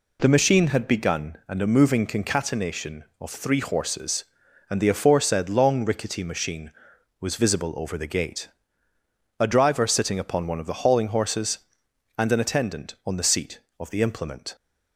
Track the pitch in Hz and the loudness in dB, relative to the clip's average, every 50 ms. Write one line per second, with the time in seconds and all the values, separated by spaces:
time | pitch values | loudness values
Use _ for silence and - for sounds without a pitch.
0 | _ _ _ _ - 131 143 139 - - 196 190 180 147 143 127 113 - 123 107 | _ _ _ _ 4 4 6 4 4 6 4 4 4 4 2 0 2 2 0 2
1 | - 101 85 78 76 76 78 - _ - 98 95 101 104 113 131 143 135 135 117 | 2 0 0 0 -4 -10 -14 -18 _ -8 -4 -2 0 2 6 6 6 6 4 0
2 | 107 - - 107 95 - - 143 131 - 131 113 95 85 82 - - 80 78 76 | 0 -2 -2 -4 -4 -2 -2 -2 -2 -2 -4 -4 -4 -4 -6 -6 -10 -10 -12 -14
3 | - _ _ _ 90 98 - - - 131 139 139 131 - 92 80 76 - - - | -18 _ _ _ -14 -12 -12 -10 -2 0 0 0 0 -2 -2 -2 -2 -2 -8 -8
4 | - - - - - _ _ _ _ _ _ _ _ _ 98 98 104 104 98 - | -6 -6 -8 -8 -8 _ _ _ _ _ _ _ _ _ -2 2 2 2 2 4
5 | - 147 147 143 - - - 95 90 92 101 120 131 139 139 127 113 104 107 - | 6 6 6 6 4 2 0 0 0 0 2 2 2 4 2 0 0 -2 -2 -4
6 | - 110 - - 90 85 80 - - - 85 80 78 76 _ - - - _ _ | -6 -8 -6 -6 -6 -6 -6 -6 -6 -6 -6 -10 -12 -16 _ -20 -20 -20 _ _
7 | _ _ _ _ 95 92 - - 117 104 101 87 85 82 76 71 80 78 92 80 | _ _ _ _ -6 -6 0 2 2 2 2 0 -2 -6 -6 -6 -8 -8 -6 -8
8 | 78 76 - 92 82 73 - - - - _ _ _ _ _ _ _ _ _ _ | -6 -4 -2 -2 -2 -2 -6 -12 -14 -14 _ _ _ _ _ _ _ _ _ _
9 | _ _ _ _ _ _ _ _ 113 110 110 127 135 147 147 - 117 110 - - | _ _ _ _ _ _ _ _ 0 4 4 4 4 4 4 2 0 0 2 0
10 | 113 - 101 92 90 - - 90 85 85 82 80 80 82 - - - 127 127 120 | 0 -2 -2 -4 -4 -2 -4 -4 -2 -2 -4 -6 -6 -8 -8 0 2 4 4 4
11 | 107 101 110 110 110 - - 110 107 - - - _ _ _ _ _ _ _ _ | 2 0 0 -2 0 0 -2 -4 -4 -4 -6 -8 _ _ _ _ _ _ _ _
12 | _ _ _ - 117 110 120 117 113 - - 147 123 101 87 73 - - - _ | _ _ _ -2 0 2 2 0 0 0 0 -2 -2 -2 -6 -10 -12 -16 -20 _
13 | _ - 95 90 85 - - - 76 - - - _ _ _ _ 85 - - 101 | _ -6 -4 -2 0 0 0 0 -2 -8 -16 -20 _ _ _ _ -12 -6 -2 0
14 | 113 113 104 - 95 76 67 60 _ - - _ _ _ _ _ _ _ _ | 0 0 0 -6 -8 -8 -8 -12 _ -16 -16 _ _ _ _ _ _ _ _